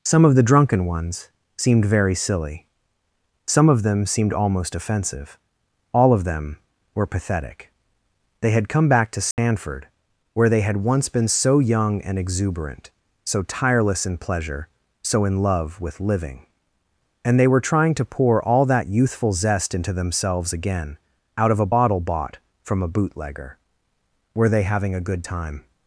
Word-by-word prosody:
Some 160 -1 +6
of 150 - +7
the 130 0 +6
drunken 130 -7 +4
ones 85 +1 -7 0.3
seemed 115 -4 +4
very 100 -3 +2
silly, 80 -4 -4 0.8
some 150 +1 +5
of 125 -8 +4
them 105 -2 0
seemed 105 0 0
almost 95 -4 -1
offensive; 90 - -5 0.6
all 125 +2 +6
of 110 -6 +3
them 75 -3 -6 0.4
were - - 0
pathetic. - - -7 0.7
They 115 - +1
had 110 -2 +1
come 155 +4 +2
back 115 -4 +4
to 100 - -6
Sanford 95 - -2 0.5
where 115 0 +4
they 110 -1 +3
had 105 0 -1
once 130 +7 0
been 115 -2 -1
so 130 +6 +4
young 110 -6 +1
and 95 0 -6
exuberant, 90 -6 -5 0.4
so 100 - -1
tireless 105 -1 0
in 90 -2 -5
pleasure, 80 -2 -7 0.3
so 105 - +1
in 95 0 -1
love 90 -2 -2
with 85 +1 -9
living; 90 -9 -5 0.8
and 120 +1 +3
they 130 - +6
were 130 0 +4
trying 160 +4 +2
to 135 -4 -3
pour 115 0 +1
all 125 +4 +3
that 125 -8 +1
youthful 115 0 0
zest 95 0 -1
into 95 +2 -4
themselves 90 0 -2
again 85 -4 -6 0.4
out 110 +1 +3
of 110 - 0
a 105 -3 0
bottle 120 -4 +3
bought 85 -2 -5 0.2
from 95 -3 -3
a 85 -2 -5
bootlegger. 70 -9 -6 0.8
Were 115 +1 +2
they 110 -1 +2
having 100 -1 -2
a 90 - -5
good 90 -1 -6
time? 80 -5 -9
100 Hz, 160 wpm, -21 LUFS, 90-115 Hz, 0.8 s, of